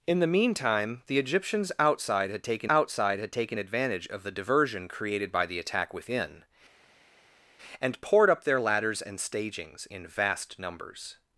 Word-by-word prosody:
In 170 +1 +3
the 170 - +4
meantime 125 - +2
the 140 +1 +2
Egyptians 190 +8 0
outside 100 -10 +2
had 105 - -8
taken 115 +5 -2
outside 100 -10 +3
had 110 - -7
taken 115 -2 -3
advantage 105 -2 -2
of 100 - -10
the 100 - -7
diversion 110 -2 +1
created 100 -2 -4
by 90 -1 +2
the 85 0 -6
attack - - -3
within, - - -5 1.3
and 130 -1 -2
poured 205 0 +7
up 165 -2 +4
their 130 - +3
ladders 105 -1 +1
and 100 -2 -12
stagings 105 -7 -6
in - - -14
vast - - -2
numbers. - - -11
110 Hz, 160 wpm, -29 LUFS, 100-150 Hz, 1.3 s, poured